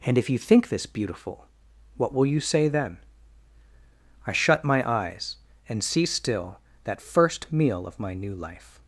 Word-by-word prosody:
And 125 0 +1
if 125 - +2
you 130 - +2
think 225 - +6
this - - -3
beautiful 100 - -8 0.5
what - - -1
will 135 0 +4
you 145 +3 +1
say 155 +1 +2
then?" 145 - -2 1.3
I - - -4
shut 155 -1 +4
my 135 -3 +2
eyes 115 -2 -3 0.3
and 110 -4 -5
see 165 +11 +2
still 105 - -3 0.2
that - - -6
first 170 -1 +1
meal 135 - +1
of 85 - -14
my 100 -4 -6
new 100 +1 -8
life. 85 0 -14
125 Hz, 170 wpm, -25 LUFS, 100-155 Hz, 1.3 s, think